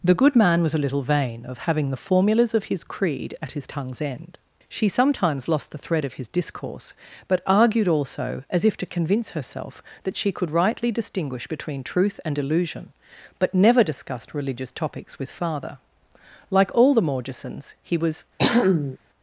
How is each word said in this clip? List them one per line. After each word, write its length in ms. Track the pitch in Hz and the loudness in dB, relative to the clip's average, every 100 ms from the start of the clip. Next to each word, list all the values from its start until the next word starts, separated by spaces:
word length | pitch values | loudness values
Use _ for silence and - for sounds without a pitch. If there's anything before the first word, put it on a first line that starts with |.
The 120 | 175 | 2
good 200 | 175 269 | 4 6
man 280 | 247 190 170 | 6 4 4
was 120 | 165 | 2
a 40 | 151 | 0
little 240 | 143 143 | 0 -2
vain 420 | 127 147 127 117 | 0 0 0 -6
of 140 | 127 127 | -12 -6
having 320 | - 156 143 | -2 0 0
the 80 | 135 | -4
formulas 560 | - 185 202 220 240 | 2 2 4 2 2
of 120 | 220 - | 0 -2
his 200 | 185 - | -6 -6
creed 500 | - 180 139 123 - | -2 -2 -2 -8 -8
at 100 | 135 | -8
his 160 | 147 | -8
tongue's 340 | - 147 127 123 | -6 -8 -8 -6
end. 380 | 147 131 - - _ _ _ | -6 -6 -14 -20 _ _ _
She 200 | - 214 | -2 0
sometimes 600 | - 269 - 170 139 143 | 4 2 2 0 0 -2
lost 240 | 156 - | -2 -2
the 60 | - | -14
thread 260 | - 165 | -2 -2
of 120 | 139 | -2
his 120 | - 120 | -8 -4
discourse, 680 | 180 - - 131 - - - - - - | -4 -4 -8 -10 -10 -14 -18 -20 -20 -4
but 140 | 185 - | -2 2
argued 400 | 196 233 220 190 | 4 4 2 2
also 560 | 156 139 - 117 127 - | 2 0 -4 -6 -6 -2
as 140 | 180 | 2
if 120 | 208 - | 2 0
to 80 | 180 | -6
convince 440 | 175 160 214 226 | -2 0 0 -2
herself 500 | 160 - 135 - - - - | -8 -6 -8 -10 -14 -20 -8
that 140 | - - | -6 -2
she 160 | 202 | -4
could 180 | 185 165 | -2 -2
rightly 400 | 160 190 240 240 | 2 2 0 -2
distinguish 560 | 220 - 202 147 127 - | -2 -4 -4 -4 -6 -8
between 360 | 156 - 139 | -8 -6 -8
Truth 360 | - 180 202 - | -2 0 0 -2
and 120 | 165 143 | -4 -2
Illusion, 560 | 139 160 175 - - _ _ - - _ | 0 0 -2 -8 -14 _ _ -20 -20 _
but 160 | 190 | 0
never 300 | 185 208 247 | 4 6 6
discussed 500 | 160 143 - 123 - | 2 -2 -6 -8 -6
religious 380 | 147 139 123 131 | -4 -4 -4 -8
topics 440 | - 160 - - - | -6 -6 -6 -14 -10
with 140 | 135 | -10
father. 480 | - 170 151 - 143 _ _ _ _ - - _ | -4 -4 -4 -8 -14 _ _ _ _ -20 -20 _
Like 240 | 190 190 | 2 4
all 180 | - 262 | 6 6
the 100 | 247 | 6
Morgesons, 720 | 165 131 123 131 131 - - - | 2 -2 -4 -8 -10 -10 -12 -20
he 160 | - 170 | -4 0
was 280 | 165 156 - _ 262 233 196 165 139 127 _ _ | 0 -2 -12 _ 2 4 4 2 0 -8 _ _